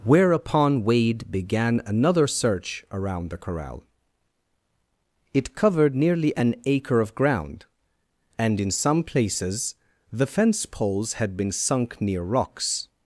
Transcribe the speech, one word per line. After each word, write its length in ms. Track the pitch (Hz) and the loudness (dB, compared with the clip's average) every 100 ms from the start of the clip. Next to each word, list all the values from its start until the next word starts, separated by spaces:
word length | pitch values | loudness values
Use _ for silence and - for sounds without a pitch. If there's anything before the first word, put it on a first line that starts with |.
Whereupon 800 | 98 160 185 160 - 156 143 139 | 6 6 6 2 2 2 4 2
Wade 460 | 104 120 113 113 - | 2 2 2 -2 -4
began 520 | 98 92 110 117 117 | -6 -2 0 2 0
another 400 | - 104 147 175 | 0 2 2 2
search 580 | 143 - 120 92 - - _ | 0 2 0 0 -4 -12 _
around 380 | 98 98 90 85 | -8 -6 -6 -8
the 80 | 82 | -10
corral. 460 | - 85 69 62 _ _ _ _ _ _ _ _ _ _ _ _ _ _ _ | -8 -8 -8 -14 _ _ _ _ _ _ _ _ _ _ _ _ _ _ _
It 220 | 135 131 | -2 -2
covered 400 | - 214 165 151 | 0 2 4 2
nearly 400 | 131 160 170 151 | 4 0 2 0
an 200 | - 120 113 | 2 0 0
acre 340 | 135 139 - 120 | -2 -2 0 0
of 140 | 107 | 0
ground, 520 | - 139 113 73 - - _ _ _ _ _ _ - | 0 0 0 -6 -14 -20 _ _ _ _ _ _ -2
and 220 | 113 101 | 0 0
in 120 | 98 | -2
some 320 | - 143 165 | 0 0 0
places 720 | 160 139 107 - 92 104 - - _ _ _ | 0 0 0 -2 -4 -4 -6 -10 _ _ _
the 140 | 110 | -4
fence 400 | 135 - 226 214 | -2 2 2 0
poles 480 | - - 104 98 107 | -6 -4 -2 -2 -4
had 240 | - 107 92 | -4 -4 -2
been 140 | 98 | -4
sunk 500 | 95 - 131 120 - | -2 -2 0 -2 -2
near 220 | 101 92 | -2 -2
rocks. 680 | 87 123 101 - - - - _ | -2 -2 -2 -6 -6 -6 -8 _